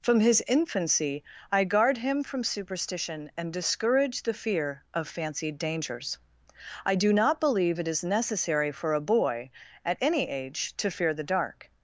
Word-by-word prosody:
From 240 -2 +4
his 225 0 +6
infancy 165 - +2 0.3
I 195 0 +5
guard 215 +7 +4
him 275 +4 -1
from 270 -2 -5
superstition 180 -7 -4
and 170 -1 -5
discourage 245 +9 +1
the 230 - 0
fear 160 -11 -3
of 165 -2 -2
fancied 155 -2 -5
dangers. 155 - -4 0.7
I 195 - +3
do 210 +3 +4
not 220 +10 +4
believe 185 - +2
it 170 - -3
is 160 +1 0
necessary 175 -7 +1
for 155 +2 -3
a 150 - +1
boy, 130 - +1 0.3
at 175 +1 -1
any 295 +1 +2
age, 130 +1 -4
to 200 - 0
fear 165 -3 0
the 155 0 -6
dark. 185 +3 -3
180 Hz, 160 wpm, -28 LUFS, 155-225 Hz, 0.7 s, his